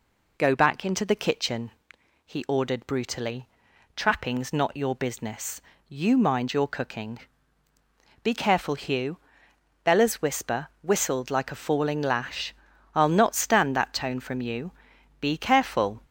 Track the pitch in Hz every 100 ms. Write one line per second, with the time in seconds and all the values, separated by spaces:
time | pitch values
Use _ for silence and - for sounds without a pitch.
0 | _ _ _ _ 143 135 151 - 190 185
1 | 208 208 - - - 117 117 _ _ -
2 | _ _ _ 151 131 135 127 127 - 135
3 | 120 - 117 120 127 _ _ _ _ -
4 | 214 214 - 127 127 151 143 143 139 127
5 | 127 120 113 107 - - _ _ _ 139
6 | 190 262 180 127 127 143 143 - 123 -
7 | 110 117 - _ _ _ _ _ _ _
8 | _ _ 226 240 214 185 - 143 - 131
9 | 131 175 _ _ _ _ _ _ - 180
10 | 233 - 147 - - 120 151 _ 160 196
11 | - 135 123 135 131 147 - 147 147 151
12 | 143 120 127 - - - _ _ _ 156
13 | 151 175 226 - - 220 147 131 - -
14 | 131 127 - 127 120 117 170 _ _ _
15 | _ _ 143 156 - 262 - 131 101 110
16 | _